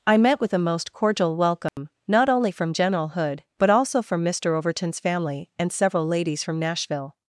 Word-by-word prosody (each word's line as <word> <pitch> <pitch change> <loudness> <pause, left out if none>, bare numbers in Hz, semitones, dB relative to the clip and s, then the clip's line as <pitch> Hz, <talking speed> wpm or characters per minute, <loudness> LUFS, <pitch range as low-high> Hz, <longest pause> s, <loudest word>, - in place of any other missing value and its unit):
I 215 0 +7
met 255 +5 +5
with 225 -4 -2
a 190 - +1
most 170 -1 -2
cordial 200 -7 +1
welcome, 165 -4 -1 0.2
not 225 +6 +5
only 250 -5 +3
from 170 -2 -3
General 180 -2 0
Hood, 150 -3 -4
but 195 -1 +4
also 255 +5 +4
from 180 -5 -3
Mister 175 -1 0
Overton's 165 +1 -3
family 165 -6 -3
and 175 +1 -2
several 190 -6 +1
ladies 165 -3 -1
from 165 -1 -4
Nashville. 155 -3 -4
175 Hz, 190 wpm, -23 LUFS, 160-200 Hz, 0.2 s, I